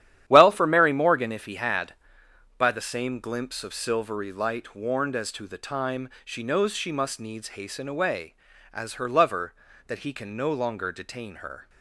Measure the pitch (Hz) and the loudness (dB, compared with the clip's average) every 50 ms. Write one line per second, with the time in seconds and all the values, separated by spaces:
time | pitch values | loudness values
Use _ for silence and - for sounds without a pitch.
0 | _ - - _ _ _ 131 143 170 202 202 - 175 156 160 170 165 151 139 139 | _ -20 -20 _ _ _ 12 12 12 12 8 2 0 4 6 6 6 4 4 2
1 | 151 175 170 131 123 113 110 107 - 107 98 92 120 120 104 92 87 - - _ | 2 2 2 2 0 -4 -6 -8 -10 -10 -8 -6 -2 -2 0 -2 -2 -4 -12 _
2 | _ - - - _ _ _ - _ _ _ _ 123 120 113 110 - - - 120 | _ -20 -20 -20 _ _ _ -20 _ _ _ _ 2 2 2 0 -8 -6 -6 -4
3 | 123 127 127 117 - 113 117 120 127 127 - - - 98 - - - 123 117 113 | -4 -4 -6 -6 -6 -6 -6 -6 -6 -8 -8 -10 -10 -10 -10 -8 -2 0 0 0
4 | 110 107 110 104 101 98 92 98 107 113 117 120 - - - 101 107 120 127 131 | 0 -4 -6 -6 -6 -8 -4 -2 -2 -2 -2 -4 -10 -12 -14 -8 -4 -2 0 0
5 | 139 143 131 117 107 - - - 107 95 95 - - - 143 135 131 131 131 131 | 0 -2 -2 -4 -6 -6 -8 -10 -12 -12 -12 -12 -10 -8 -6 -4 -4 -4 -4 -6
6 | 131 127 - - - - - 123 113 120 147 190 202 208 208 - - 180 151 139 | -8 -10 -14 -20 -14 -12 -10 -8 -4 -2 0 2 2 0 0 -4 -6 -4 -2 -2
7 | 135 135 - - 113 110 110 110 107 - - 104 98 98 - - 135 139 143 151 | -2 -2 -4 -10 -8 -10 -10 -10 -10 -12 -10 -10 -10 -10 -8 -8 -8 -6 -2 0
8 | 185 180 127 92 82 80 _ _ _ - - - - - - 107 113 110 - - | 0 0 0 -4 -6 -10 _ _ _ -20 -20 -20 -20 -14 -10 -10 -8 -8 -6 -6
9 | 127 120 123 156 170 131 104 87 87 87 _ _ - - - - _ - 120 - | -4 2 6 6 6 6 4 -4 -4 -6 _ _ -20 -20 -20 -20 _ -8 -8 -6
10 | - 143 127 - 110 101 104 113 135 156 156 127 123 117 110 98 95 92 87 - | -6 -8 -8 -8 -10 -10 -6 -4 -2 -2 0 0 -2 -2 -2 -4 -6 -6 -6 -8
11 | 90 - - 123 117 104 85 - - 73 65 - - _ _ - | -12 -12 -10 -10 -10 -12 -12 -12 -12 -12 -12 -12 -18 _ _ -20